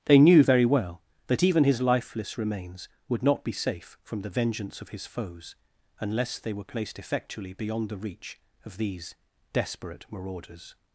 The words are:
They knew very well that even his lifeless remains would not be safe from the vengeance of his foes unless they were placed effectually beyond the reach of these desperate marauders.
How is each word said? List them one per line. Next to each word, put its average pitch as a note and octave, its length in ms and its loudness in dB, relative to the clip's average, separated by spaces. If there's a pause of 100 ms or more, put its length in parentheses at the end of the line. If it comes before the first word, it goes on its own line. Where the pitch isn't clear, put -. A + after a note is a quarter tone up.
They C#3+ 140 8
knew D#3+ 240 10
very B2 240 6
well G#2 360 -2 (260)
that B2+ 160 2
even E3 200 4
his C3 160 2
lifeless B2 580 -2
remains F#2+ 500 -6 (200)
would A#2+ 140 -2
not C#3 240 0
be A#2 80 -4
safe - 520 -8
from G#2+ 180 -8
the G2+ 80 -8
vengeance A2 500 -4
of G#2 100 -14
his - 160 -12
foes F2 500 -10 (440)
unless A2 380 -4
they A2+ 140 -8
were G2+ 120 -8
placed - 340 -8
effectually G2+ 560 -8
beyond A2 340 -6
the G#2 80 -8
reach F#2+ 420 -10 (260)
of F#2 140 -14
these G2 380 -6 (360)
desperate F2+ 580 -6
marauders. F#2 640 -12 (180)